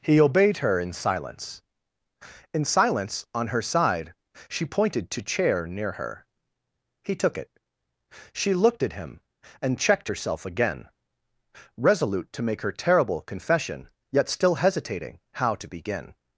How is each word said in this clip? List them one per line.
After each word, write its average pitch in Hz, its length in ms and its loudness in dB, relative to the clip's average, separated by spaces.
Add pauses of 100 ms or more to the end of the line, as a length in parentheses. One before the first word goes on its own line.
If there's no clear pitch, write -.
He 151 160 6
obeyed 180 380 6
her 101 220 2
in 87 140 -4
silence. 85 680 -4 (920)
In 151 100 2
silence, 175 720 0
on 117 140 -2
her 117 120 0
side, 95 540 0 (340)
she - 160 -4
pointed 139 460 -2
to 120 100 -6
chair 101 460 0
near 98 240 -6
her. - 340 -10 (800)
He 196 120 -4
took 185 220 0
it. - 140 -12 (840)
She 196 220 0
looked 226 260 4
at 110 120 -2
him, 80 260 -12 (420)
and 131 180 0
checked - 300 2
herself 92 400 -4
again; 90 420 -2 (880)
resolute 120 580 2
to 117 120 -4
make 110 140 -4
her 101 100 -2
terrible 117 520 0
confession, 92 680 -4 (240)
yet 131 160 2
still 180 260 2
hesitating 113 640 -2 (140)
how 117 240 0
to - 100 -12
begin. 85 480 -8 (240)